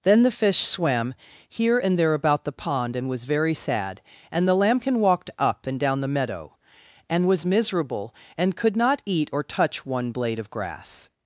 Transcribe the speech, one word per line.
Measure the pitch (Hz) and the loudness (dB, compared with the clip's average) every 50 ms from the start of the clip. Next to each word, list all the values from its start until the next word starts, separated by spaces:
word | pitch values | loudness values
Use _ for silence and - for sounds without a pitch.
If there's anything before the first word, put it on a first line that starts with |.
| _ | _
Then | 185 208 226 240 | 4 6 6 4
the | 254 | 2
fish | - - 220 202 190 - - | 2 2 0 0 2 0 -2
swam | - - - 175 147 127 117 113 123 135 _ - - - - _ | -4 -4 -2 0 0 2 0 0 -2 -6 _ -20 -20 -20 -20 _
here | _ - - 226 226 233 | _ -4 -2 0 2 2
and | 247 - 190 185 | 2 2 2 4
there | 170 165 160 156 | 4 4 4 2
about | 147 - 156 147 147 _ | 2 2 2 2 2 _
the | 151 | -8
pond | - - - 170 143 131 123 123 120 | -8 -6 -4 -2 0 0 -2 -2 -2
and | 127 127 | -4 -4
was | 131 131 120 120 | -4 -6 -6 -2
very | 127 147 147 156 160 160 | -2 0 0 2 0 -2
sad, | - - - 127 107 95 98 92 - _ - - - - _ | -2 -2 -2 -2 -2 -2 -4 -10 -12 _ -20 -20 -20 -20 _
and | - 170 180 | -2 0 2
the | 185 185 | 2 4
lambkin | 190 196 208 247 254 - 269 254 226 | 4 4 2 2 2 0 0 0 2
walked | 214 190 180 175 - - - | 4 4 2 2 -2 -16 -4
up | - 143 123 107 _ - | 0 0 0 0 _ -6
and | 131 131 127 | -6 -2 0
down | 143 139 135 139 | 0 0 0 0
the | 135 | -2
meadow, | 135 143 143 131 113 101 85 78 73 _ _ _ _ _ - - - _ _ _ | -2 -2 -2 -2 -2 -4 -10 -10 -14 _ _ _ _ _ -20 -20 -20 _ _ _
and | _ 165 175 180 | _ -2 0 2
was | 180 190 170 156 | 2 0 0 0
miserable, | 180 190 214 226 - 196 175 151 123 131 104 101 - _ - - - - | 0 0 2 0 0 -2 -2 -2 -2 -4 -6 -8 -10 _ -20 -20 -14 -4
and | - 175 190 180 | -2 -2 0 0
could | - - 226 190 | 0 -2 0 0
not | 226 233 254 285 269 _ | 2 0 0 0 -2 _
eat | 208 190 160 151 - | -2 -2 -2 -2 -2
or | - 147 143 | -2 -6 -6
touch | - - - 175 151 - - - | -4 0 0 0 0 0 -8 -8
one | 135 131 127 123 120 | -6 -4 -4 -4 -4
blade | 113 127 123 117 113 110 | -4 -2 -2 -2 -2 -4
of | 107 - | -8 -8
grass. | - 110 98 87 78 - - - - - - _ _ _ _ | -8 -6 -6 -6 -8 -12 -16 -20 -20 -20 -20 _ _ _ _